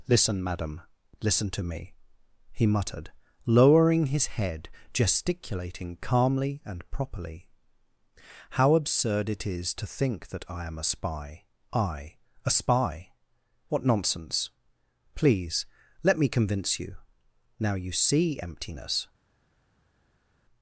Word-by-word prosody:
"Listen, 110 -5 +5
madam, 85 -3 -5 0.4
listen 105 -1 +2
to 95 - -4
me," 85 0 -9 0.6
he 115 - +1
muttered, 105 -3 -1 0.3
lowering 155 +7 +7
his 145 +1 +2
head, 90 -7 -4 0.3
gesticulating 95 - -1
calmly 135 +5 +1
and 90 -4 -11
properly. 90 - -9 1.0
"How 135 +4 +5
absurd 110 -9 +1
it 105 -3 -5
is 90 -3 -3
to 105 - -7
think 125 -5 -4
that - - -10
I 85 -1 -8
am 80 -1 -9
a 80 - -10
spy. 75 0 -4 0.3
I, 80 -7 -3 0.3
a - - +2
spy? 105 - +1 0.5
What - - -2
nonsense! 95 -9 +1 0.7
Please, 95 - +2 0.4
let 190 0 +5
me 150 -3 +3
convince 105 -6 0
you. - - -10 0.6
Now, 105 -2 -1
you 90 -1 -7
see," 145 - +3
Emptiness. 85 -4 -5
100 Hz, 115 wpm, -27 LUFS, 85-130 Hz, 1.0 s, lowering